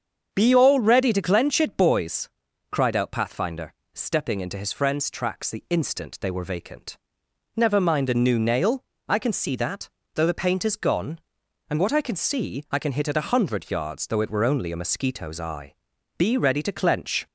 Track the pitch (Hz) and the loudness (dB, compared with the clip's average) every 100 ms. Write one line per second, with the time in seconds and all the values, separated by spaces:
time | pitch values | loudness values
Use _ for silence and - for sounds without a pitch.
0 | _ _ _ - 233 254 262 277 214 254 | _ _ _ 2 6 8 8 6 6 4
1 | 254 190 170 208 285 - 302 - 175 113 | 4 0 2 2 2 0 0 2 4 4
2 | 82 - - _ _ _ _ - 127 107 | 0 -8 -10 _ _ _ _ 0 0 0
3 | 98 - 101 - 90 82 78 _ _ - | -2 -4 -6 -4 -6 -4 -10 _ _ -14
4 | - 156 139 101 92 98 101 - 139 143 | -4 -2 -2 -4 -4 -6 -8 -2 -2 -2
5 | - - 117 - - 113 _ 170 139 - | -6 -6 -6 -6 -8 -8 _ -2 -2 -6
6 | 78 - 98 90 87 90 - 60 - - | -10 -6 -4 -4 -4 -6 -8 -16 -16 -20
7 | _ _ _ _ _ - 226 202 175 151 | _ _ _ _ _ 0 2 4 4 2
8 | 131 120 123 117 110 123 180 262 _ _ | 2 2 4 4 2 2 0 -2 _ _
9 | - 208 240 - - 127 123 196 - _ | -2 0 0 -2 -4 -2 -4 -6 -14 _
10 | _ - 165 170 185 185 220 - 156 98 | _ 0 0 0 -2 0 -2 -2 0 0
11 | 104 160 _ _ _ _ _ 151 185 302 | -4 -10 _ _ _ _ _ 0 2 0
12 | 294 190 - 285 120 107 - 143 147 127 | -2 -4 -4 -2 -4 -6 -4 -4 -2 -2
13 | 151 151 - 254 165 104 - 87 78 71 | -2 -2 0 0 2 -2 -2 -4 -4 -8
14 | - 110 107 104 117 143 87 85 85 - | -2 -2 0 0 0 0 -2 -4 -4 -2
15 | 131 - 78 82 82 76 69 _ _ _ | -4 -4 -8 -6 -6 -8 -12 _ _ _
16 | _ _ 202 247 139 135 202 - 180 110 | _ _ 0 2 0 0 -4 0 0 0
17 | - - - | -2 -8 -6